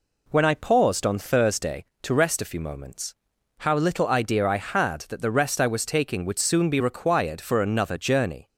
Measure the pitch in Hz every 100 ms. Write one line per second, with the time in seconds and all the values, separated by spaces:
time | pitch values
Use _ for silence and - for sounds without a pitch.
0 | _ _ _ 151 156 151 - 240 160 92
1 | 110 101 - 127 113 - 85 69 - _
2 | - 131 165 - - 85 80 69 67 -
3 | - _ _ _ _ _ 156 151 170 175
4 | 143 127 113 110 98 101 - 196 131 78
5 | - - 117 123 143 - 123 110 - 156
6 | 143 101 87 104 - 170 170 139 123 -
7 | 165 170 87 80 - 117 101 113 101 87
8 | - 135 107 65 -